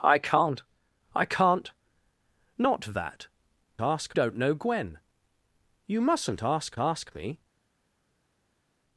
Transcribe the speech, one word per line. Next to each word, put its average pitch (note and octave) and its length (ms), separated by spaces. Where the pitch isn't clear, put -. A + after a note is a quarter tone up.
"I D3 140
can't, C#3+ 460
I G3+ 100
can't, - 460
not A#3 380
that, E2+ 340
ask D3 360
don't A#2+ 260
know C3+ 160
Gwen: D3+ 460
you A3 140
mustn't A#3+ 420
ask C#3+ 360
ask D#3 340
me!" G2+ 280